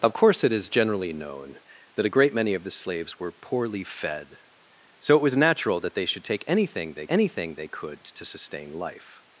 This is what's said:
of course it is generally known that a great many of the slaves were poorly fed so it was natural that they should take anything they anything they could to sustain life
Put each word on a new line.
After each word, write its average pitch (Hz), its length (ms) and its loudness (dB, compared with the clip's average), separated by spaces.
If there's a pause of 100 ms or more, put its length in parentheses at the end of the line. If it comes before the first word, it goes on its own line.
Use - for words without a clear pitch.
of 113 120 4
course 220 300 6
it 131 80 4
is 107 160 0
generally 104 460 2
known 69 460 -12 (340)
that 107 140 0
a - 20 2
great 139 240 4
many 110 220 2
of 87 80 -4
the 92 80 -8
slaves - 480 -6
were 87 120 -4
poorly 113 520 -4
fed 76 560 -8 (600)
so - 160 4
it 147 60 6
was 139 160 2
natural 143 420 4
that 87 140 -4
they 92 140 0
should - 160 -4
take 104 240 -2
anything 147 460 0
they 76 160 -10
anything 123 460 0
they 78 120 -10
could 76 380 -12
to - 200 -12
sustain 73 500 -10
life - 500 -12 (160)